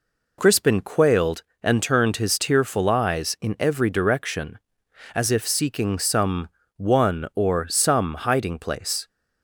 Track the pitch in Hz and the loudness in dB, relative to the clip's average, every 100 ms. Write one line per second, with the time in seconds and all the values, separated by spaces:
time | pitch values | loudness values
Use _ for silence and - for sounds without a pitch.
0 | _ _ _ - 190 202 147 104 - - | _ _ _ 2 2 4 2 0 -2 2
1 | 156 104 82 82 _ _ - 117 - 127 | 4 4 2 -4 _ _ 0 0 2 2
2 | 117 104 107 - - 135 127 107 95 120 | 2 0 -2 -2 2 0 2 0 0 2
3 | 107 82 78 - 113 - 151 143 117 98 | 0 -2 -4 -6 -6 -2 -2 0 0 2
4 | 95 135 - - 76 - _ _ _ - | 0 -2 -4 -8 -10 -14 _ _ _ -20
5 | - - 117 117 - - 147 - 104 95 | -8 -4 0 0 0 -2 -2 -2 -2 -2
6 | - 117 98 90 82 _ _ - 98 131 | -2 0 0 -2 -6 _ _ -8 2 4
7 | 113 82 78 - 98 90 82 - - 139 | 2 0 -6 -2 0 0 -2 -2 2 0
8 | 90 78 120 127 98 80 - 73 - - | 0 -4 -2 -2 -2 -8 -8 -8 -6 -8
9 | - _ _ _ | -8 _ _ _